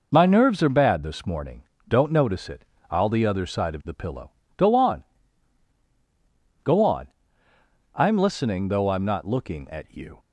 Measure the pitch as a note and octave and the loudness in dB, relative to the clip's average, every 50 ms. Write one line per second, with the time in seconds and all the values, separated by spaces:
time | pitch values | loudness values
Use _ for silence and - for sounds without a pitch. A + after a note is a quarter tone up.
0 | _ _ C#3 D3+ F3+ F#3 F#3+ G#3+ B3+ C#4 G#3+ - E3+ C#3+ B2+ C#3+ C#3 B2 F#2 D#2+ | _ _ 4 6 6 6 6 6 4 4 2 2 0 2 4 4 4 4 2 0
1 | D2 D#2 D2+ - - - E2+ D2+ C#2+ C2+ B1 B1+ - _ _ _ _ - A2+ B2 | -4 -8 -10 -8 -8 -6 -6 -6 -8 -10 -14 -18 -20 _ _ _ _ 0 2 2
2 | D3 D3 D#3+ D#3 C#3 A2+ F#2+ F2 - - C#2 - _ _ _ _ _ _ E2+ F2 | 2 2 2 0 2 0 -2 -6 -8 -14 -16 -16 _ _ _ _ _ _ -2 0
3 | G2 G#2+ A2 A2+ A2+ G#2+ G2 F#2+ F2+ - - - F#2 E2+ D#2 D2+ - - D#2+ - | 0 2 2 0 0 0 0 -2 -4 -6 -4 -4 -4 -4 -6 -8 -12 -12 -12 -10
4 | - E2+ C#2 B1+ - - _ _ _ _ _ - E3+ G#3 A#3 B3+ C4 A3+ F#2 C#2 | -10 -10 -10 -10 -16 -18 _ _ _ _ _ 0 2 2 4 2 0 0 -2 -6
5 | - _ _ _ _ _ _ _ _ _ _ _ _ _ _ _ _ _ _ _ | -12 _ _ _ _ _ _ _ _ _ _ _ _ _ _ _ _ _ _ _
6 | _ _ _ _ _ _ _ _ _ _ _ _ _ - D#3+ G3+ A3 F3 F#2 B1+ | _ _ _ _ _ _ _ _ _ _ _ _ _ 0 2 2 2 0 -2 -4
7 | C2 - _ _ _ _ _ _ _ _ _ _ _ _ _ _ _ _ _ - | -10 -16 _ _ _ _ _ _ _ _ _ _ _ _ _ _ _ _ _ 0
8 | - G3 A3 G3+ F#3 G3+ - - C#3 A2+ G2 F#2 G2 F#2+ G2+ G2+ G2+ G2 F#2+ F#2+ | 0 2 2 2 0 0 -2 -2 -4 -2 -2 -2 -2 -2 -2 0 0 0 0 -2
9 | G2 G#2 G#2 F2 C#2 F#2 A#2 C3 - - E2+ D2 C#2 - D#2 D#2 - _ - C#2+ | -2 -2 -4 -4 -4 -4 -6 -4 -4 -6 -10 -10 -10 -12 -12 -14 -14 _ -16 -16
10 | C2 - - - _ _ | -16 -16 -18 -20 _ _